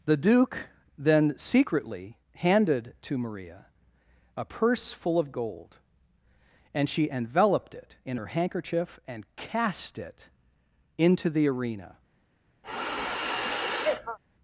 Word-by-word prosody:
The 155 0 +4
Duke 235 - +3 0.3
then 150 -1 +4
secretly 115 - 0 0.2
handed 175 - +2
to 140 - -4
Maria 100 -8 -10 0.7
a - - -7
purse 230 +1 -1
full 170 -1 -1
of 145 -5 -2
gold, 110 -10 -9 0.9
and 145 -1 0
she 155 -2 0
enveloped 130 - +1
it - - -19
in 130 - -6
her 110 -4 -6
handkerchief 170 - -3
and 115 -5 -12
cast 225 -5 -4
it - - -14 0.7
into 175 +2 +4
the 155 -2 +2
arena. 120 -8 -5
150 Hz, 105 wpm, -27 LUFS, 120-175 Hz, 0.9 s, The